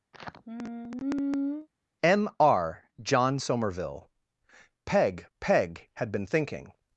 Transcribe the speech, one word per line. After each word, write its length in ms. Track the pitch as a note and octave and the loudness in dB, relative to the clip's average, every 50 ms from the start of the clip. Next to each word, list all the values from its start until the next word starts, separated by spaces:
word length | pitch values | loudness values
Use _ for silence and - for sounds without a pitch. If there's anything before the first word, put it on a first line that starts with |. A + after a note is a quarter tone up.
| _ _ - - - - - - _ A3+ A3+ A#3 A#3 A3+ A#3 A#3 A#3 A#3+ B3+ B3+ C4 C#4 C#4 C#4+ C#4 C#4 C#4 C#4 C#4 C#4 D4 D4+ D#4 _ _ _ _ _ _ _ | _ _ -20 -16 -16 -16 -16 -16 _ -16 -14 -12 -10 -10 -10 -12 -12 -12 -10 -8 -4 -4 -2 -2 -2 -2 -2 -2 -2 -2 -4 -6 -10 _ _ _ _ _ _ _
M 280 | - E3 F#3+ G#3 G#3+ - _ _ | 4 4 4 4 2 -2 _ _
R. 440 | D3+ D3 A#2 F#2 E2+ E2 E2 - _ _ _ - | 6 6 6 4 0 -2 -6 -10 _ _ _ -14
JOHN 360 | A2 - C#3 B2+ B2 C3 C#3 | -2 2 2 4 4 2 0
SOMERVILLE. 720 | C3+ - - C3 A#2+ A2+ G#2 F2 F2+ E2+ C#2+ C#2 - - _ _ _ _ _ _ _ _ _ _ - - _ _ _ _ | -2 -2 -2 -2 0 0 -2 -2 -4 -6 -6 -8 -12 -16 _ _ _ _ _ _ _ _ _ _ -20 -20 _ _ _ _
PEG 400 | - F#3 G3+ D3+ G#2 F#2 E2+ - _ _ _ | 0 2 4 4 2 0 -4 -12 _ _ _
PEG 500 | - - G3 D3 G2+ E2+ E2+ - - _ _ | 0 2 4 4 2 0 -6 -16 -18 _ _
had 160 | - B2+ G#2+ | -8 -6 -4
been 160 | G2+ G#2 G2+ | -4 -4 -4
thinking. 460 | - - D#3+ D3 - - C#2+ C2+ - _ _ _ _ _ | 0 0 -2 -2 -2 -8 -14 -14 -18 _ _ _ _ _